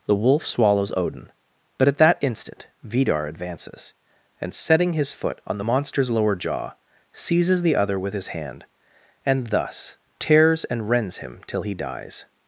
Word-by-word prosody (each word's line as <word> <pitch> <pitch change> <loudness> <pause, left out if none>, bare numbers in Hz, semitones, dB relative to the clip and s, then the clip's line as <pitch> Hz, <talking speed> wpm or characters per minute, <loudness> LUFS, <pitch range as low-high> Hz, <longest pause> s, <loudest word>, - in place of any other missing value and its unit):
The 105 - +4
wolf 130 +9 +3
swallows 100 -3 +2
Odin, - - -4 0.5
but 130 - +4
at 140 0 +3
that 160 +2 +7
instant 130 -6 -5 0.2
Vidar 105 - 0
advances, 85 +2 -10 0.5
and - - -6
setting 175 +2 +3
his 145 -3 0
foot - - -5
on 100 - -4
the 100 - -5
monster's 130 +2 0
lower 105 -3 +2
jaw, 90 - -5 0.4
seizes 175 +1 +2
the 165 -4 +3
other 100 -1 +1
with 100 +2 -4
his 100 -3 -4
hand, - - -8 0.6
and 135 -3 +1
thus 105 -1 -3 0.2
tears 160 +1 +5
and 115 -3 -4
rends 120 -6 0
him - - -12
till - - -4
he 100 -1 -5
dies. - - -8
120 Hz, 165 wpm, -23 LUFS, 100-145 Hz, 0.6 s, that